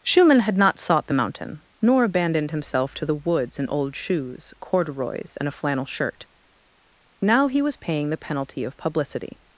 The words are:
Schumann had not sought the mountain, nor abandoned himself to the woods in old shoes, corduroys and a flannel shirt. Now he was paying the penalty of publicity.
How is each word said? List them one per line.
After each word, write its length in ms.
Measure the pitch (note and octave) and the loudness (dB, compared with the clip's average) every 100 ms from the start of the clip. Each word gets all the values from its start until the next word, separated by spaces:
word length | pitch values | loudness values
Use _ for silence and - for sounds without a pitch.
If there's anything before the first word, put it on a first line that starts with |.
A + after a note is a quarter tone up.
Schumann 380 | - F4+ E4+ C4+ | 4 6 8 6
had 160 | G#3 G3 | 4 4
not 220 | G3 - | 4 2
sought 280 | - D#3+ - | 2 2 2
the 60 | |
mountain, 500 | C3+ A2+ - - D3+ _ _ | 0 0 -4 -12 -12 _ _
nor 240 | A3 C4 | 2 4
abandoned 480 | A3+ F3+ E3+ D#3+ D3+ | 2 2 0 0 -2
himself 460 | D3+ - C3 C3+ | -4 -2 -2 -2
to 120 | - D3 | -4 -4
the 80 | |
woods 460 | D3+ E3 E3+ B2 - | -2 0 -2 -2 -4
in 80 | C#3 | -4
old 280 | D3 C#3 C3+ | -2 -2 -6
shoes, 580 | - F3 B2+ - - - | -4 -4 -4 -12 -18 -18
corduroys 760 | - F#3 D#3 C3+ B2+ - - - | -2 -2 -2 -4 -6 -6 -10 -6
and 100 | D3 | -6
a 40 | |
flannel 340 | - D3 C#3 C3+ | -4 -2 -2 -4
shirt. 400 | - C3+ - - _ _ _ _ _ _ _ _ _ | -4 -6 -6 -20 _ _ _ _ _ _ _ _ _
Now 260 | G3 A#3+ C#4 | 2 4 2
he 140 | C4+ | 0
was 140 | C#4+ - | -2 -4
paying 340 | - D3+ D3 | -4 -2 -2
the 80 | D#3+ | -4
penalty 460 | - C#3+ C3+ - | -4 -6 -4 -6
of 120 | A#2+ - | -8 -4
publicity. 600 | D#3+ D#3 C#3+ - - - _ | -4 -2 -4 -6 -10 -16 _